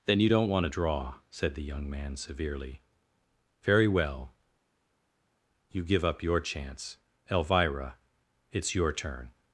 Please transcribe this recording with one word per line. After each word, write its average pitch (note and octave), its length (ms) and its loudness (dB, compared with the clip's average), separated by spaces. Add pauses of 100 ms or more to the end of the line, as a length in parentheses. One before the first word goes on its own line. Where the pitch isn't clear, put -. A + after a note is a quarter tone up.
"Then G#2 140 4
you G#2+ 100 6
don't A2+ 200 4
want F#2+ 160 2
to F2 60 0
draw," D2+ 540 -2 (100)
said D2 260 -4
the D2 80 -8
young C#2+ 260 -6
man, C#2+ 280 -8
severely. C#2 640 -8 (800)
"Very G#2+ 260 6
well, D2 460 0 (1400)
you F2+ 140 -4
give F2 220 2
up E2 160 0
your E2+ 180 2
chance. C#2 560 -10 (340)
Elvira, D#2+ 680 2 (520)
it's - 240 -4
your E2 200 2
turn." B1 380 -8 (220)